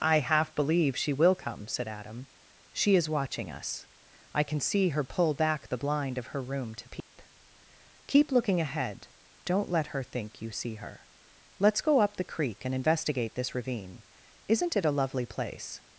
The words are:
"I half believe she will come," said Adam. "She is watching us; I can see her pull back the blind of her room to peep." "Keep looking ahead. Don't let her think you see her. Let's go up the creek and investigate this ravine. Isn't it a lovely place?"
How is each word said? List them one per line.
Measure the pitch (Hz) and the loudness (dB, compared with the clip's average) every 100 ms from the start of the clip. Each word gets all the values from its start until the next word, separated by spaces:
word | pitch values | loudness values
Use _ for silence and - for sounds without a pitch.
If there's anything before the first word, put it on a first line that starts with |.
"I | 156 156 | 4 2
half | 131 156 160 | 4 2 2
believe | - 143 170 147 127 | 0 2 4 2 0
she | - | -4
will | 135 170 | 4 4
come," | 185 - 82 101 | 4 -4 -8 -8
said | - 113 | -6 -6
Adam. | 107 101 117 135 - - - - | -8 -10 -12 -14 -20 -20 -20 -12
"She | - 208 | -2 4
is | 185 156 | 4 2
watching | 156 135 - 92 | -2 -2 -6 -8
us; | 69 - - - - - - - | -8 -10 -10 -14 -20 -20 -20 -4
I | - | -2
can | 151 151 | 0 0
see | - 202 185 | 0 2 2
her | 143 | 0
pull | 135 - 165 | -2 2 2
back | 147 156 151 - | 2 0 -2 -4
the | 120 | -4
blind | 143 151 139 123 | -2 -2 -2 -4
of | 117 | -6
her | 143 | -6
room | 127 135 117 110 | -4 -4 -4 -8
to | - | -12
peep." | - - - - - - - - - - - - | -14 -14 -20 -20 -20 -20 -20 -20 -20 -20 -20 2
"Keep | 285 294 | 4 6
looking | 254 220 180 | 4 4 0
ahead. | 147 147 120 101 - - - - | 0 -2 -2 -4 -14 -20 -20 -12
Don't | - 185 - | 0 0 2
let | 175 147 | 0 0
her | 139 | -4
think | 131 123 107 - | -4 -6 -6 -8
you | 113 | -8
see | - 120 110 | -6 -8 -8
her. | 98 - - - - - - - | -10 -14 -20 -20 -20 -20 -20 4
Let's | 202 - | 4 4
go | - 285 | 4 4
up | 208 - | 4 0
the | |
creek | - - 139 101 | -6 -2 -2 -2
and | 131 | -2
investigate | 131 131 165 - 127 113 - | 2 2 2 0 -2 -2 -4
this | 123 | -4
ravine. | 127 120 120 92 90 - - - - - | -4 -4 -6 -6 -14 -20 -20 -20 -20 -2
Isn't | 226 349 214 | 0 2 0
it | 160 | 2
a | |
lovely | 143 135 131 120 | 0 0 -2 -4
place?" | - 113 - - - - | -4 -6 -6 -12 -14 -18